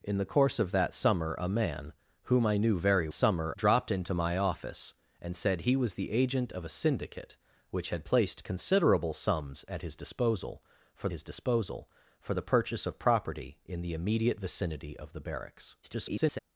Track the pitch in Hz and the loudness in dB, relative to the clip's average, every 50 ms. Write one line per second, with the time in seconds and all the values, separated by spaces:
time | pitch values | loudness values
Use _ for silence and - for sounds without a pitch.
0 | - - 101 98 98 - - 147 135 135 - - 104 92 101 95 90 - - - | -2 0 0 0 0 2 4 4 4 4 4 2 0 2 2 2 2 2 0 2
1 | - 120 104 87 82 80 - - 87 90 98 117 110 85 71 73 73 73 - _ | 2 2 2 2 0 -2 -2 -2 -2 -2 0 0 0 -2 -2 -6 -8 -10 -14 _
2 | _ _ _ _ _ - 123 123 117 110 107 101 107 117 104 87 85 101 98 92 | _ _ _ _ _ 0 2 4 4 4 2 4 4 4 2 4 4 4 4 4
3 | 82 78 - - - 110 98 82 80 80 - - - 104 113 123 - - 107 92 | 2 0 0 2 2 2 2 2 -2 -4 -4 2 4 4 4 4 2 0 -2 -2
4 | 90 - 92 87 82 85 87 92 101 95 85 - - 58 - - - - - _ | -2 -2 0 0 0 0 0 0 0 0 -2 -2 -8 -10 -8 -8 -12 -12 -12 _
5 | _ _ _ _ 90 87 87 - - 104 95 85 82 117 131 135 127 107 - - | _ _ _ _ -8 -6 -4 0 0 0 0 2 2 0 2 2 0 -2 -2 -4
6 | 95 - 104 120 131 127 135 131 123 - - 92 82 80 - - - 156 139 90 | -4 -2 0 0 0 2 0 -2 -2 -2 -6 -6 -6 -4 -4 0 2 2 0 0
7 | 87 - - - - - - _ _ _ _ _ _ _ - 92 85 - 104 92 | -4 -8 -8 -12 -12 -14 -18 _ _ _ _ _ _ _ -4 -4 -2 -2 -4 -4
8 | - - 123 127 107 - - - - - 95 90 - - 185 196 180 123 101 85 | -2 2 4 4 4 4 0 -6 -4 -4 -2 -2 2 2 4 4 6 6 4 4
9 | 78 80 78 - - 110 90 80 73 69 69 - - - 85 80 - 80 76 - | 2 -2 -2 0 0 0 0 0 -2 -6 -8 -10 -8 -6 -6 -6 -6 -6 -8 -6
10 | 85 - - - 123 117 113 - 73 60 50 - _ _ _ _ _ _ _ - | -6 -6 -2 0 2 2 2 0 -4 -8 -10 -10 _ _ _ _ _ _ _ -6
11 | - 95 87 80 - 85 - - _ 127 120 117 104 - 64 55 - _ _ _ | -4 -4 -4 -4 -6 -8 -8 -4 _ 0 0 2 0 -2 -6 -8 -10 _ _ _
12 | _ _ _ _ _ - 98 92 87 - - 120 110 - 117 104 - 90 - _ | _ _ _ _ _ -4 -4 -4 0 4 2 2 4 2 -4 -2 -4 -4 -6 _
13 | - 123 120 110 - 85 73 - 67 67 - _ _ - 90 87 87 85 82 80 | 4 4 4 4 2 -4 -6 -6 -8 -10 -14 _ _ -8 -6 -4 -2 -2 -2 -2
14 | 85 101 110 113 113 117 - 101 98 92 - - 95 82 78 71 - 73 - - | 0 0 0 2 2 0 0 0 -2 -2 0 0 0 -2 -2 -6 -8 -10 -10 -10
15 | 76 73 - - 73 85 78 62 50 50 _ - - - - _ - - - 117 | -14 -12 -12 -10 -8 -6 -6 -6 -8 -10 _ -14 -14 -14 -14 _ -12 -6 -4 -4
16 | - - 180 - - 151 - - _ _ _ | -2 -2 0 2 2 2 0 -2 _ _ _